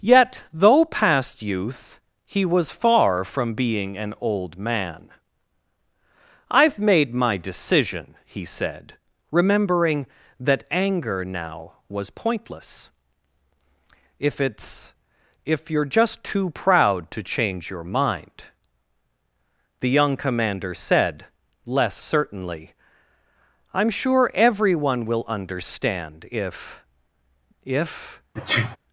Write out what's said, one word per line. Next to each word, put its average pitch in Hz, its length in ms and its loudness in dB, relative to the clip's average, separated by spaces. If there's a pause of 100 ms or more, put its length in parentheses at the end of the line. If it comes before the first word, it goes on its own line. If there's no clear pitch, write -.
Yet, 247 400 4 (120)
though 226 320 6
past 151 560 0
youth, 101 580 -4 (240)
he 196 220 -2
was 170 260 0
far 104 540 2
from 117 280 -2
being 104 440 -2
an 104 240 -6
old 92 360 -4
man. 95 520 -4 (1400)
"I've 277 300 4
made 165 340 4
my 120 220 2
decision," 92 880 -2
he 90 220 -10
said, 80 480 -8 (380)
remembering 175 760 2 (340)
that 135 300 0
anger 156 560 -2
now 85 480 -8 (160)
was 101 220 -6
pointless. - 800 -8 (1300)
"If 143 200 -2
it's - 540 -6 (520)
if 156 260 -2
you're 151 200 0
just - 340 0
too 190 240 -2
proud 113 600 2
to 107 140 -8
change 95 460 -4
your 87 140 -10
mind," 104 600 -4 (1400)
the 127 100 0
young 139 280 4
commander 104 560 -2
said, 92 520 0 (400)
less 123 300 -2
certainly, 92 800 -4 (1000)
"I'm 214 160 2
sure 262 440 2
everyone 170 720 2
will 117 220 0
understand 92 1000 -4
if... - 540 -8 (800)
if - 580 -6 (720)